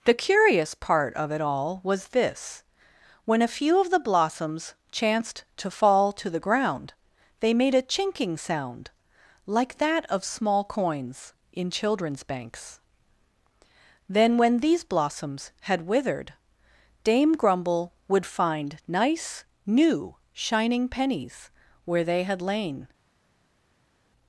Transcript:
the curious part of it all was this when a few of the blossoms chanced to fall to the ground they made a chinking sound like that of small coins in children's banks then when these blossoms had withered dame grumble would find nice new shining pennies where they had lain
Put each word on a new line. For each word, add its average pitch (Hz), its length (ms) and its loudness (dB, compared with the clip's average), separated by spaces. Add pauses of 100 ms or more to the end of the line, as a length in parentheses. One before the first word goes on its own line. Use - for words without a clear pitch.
the 240 120 4
curious 381 580 4
part 156 400 0
of 151 180 -4
it 151 100 -2
all 147 420 -2
was 190 240 -2
this - 560 -4 (640)
when 226 180 2
a 233 120 -2
few 320 240 4
of 359 120 2
the 359 80 2
blossoms 165 760 0 (160)
chanced 226 540 -2 (140)
to - 120 -8
fall 202 440 4
to - 140 -10
the 165 120 -2
ground 180 540 -2 (460)
they 226 140 2
made 254 220 4
a 262 80 4
chinking 262 540 -2
sound 131 520 -6 (560)
like 233 320 -2
that 320 320 0
of 196 160 -2
small 202 380 0
coins 151 680 -4 (200)
in 180 160 -6
children's 180 540 -4
banks - 560 -12 (1300)
then 226 280 4
when 240 220 4
these 320 240 2
blossoms 147 680 -4 (100)
had 180 240 -2
withered 180 480 -2 (720)
dame 277 300 4
grumble 175 600 0 (140)
would 190 180 2
find 156 640 -2
nice 233 580 -2 (220)
new 226 480 2 (180)
shining 240 560 0
pennies 247 640 -4 (340)
where 175 180 0
they 175 200 0
had 185 180 -4
lain 180 460 -4 (1400)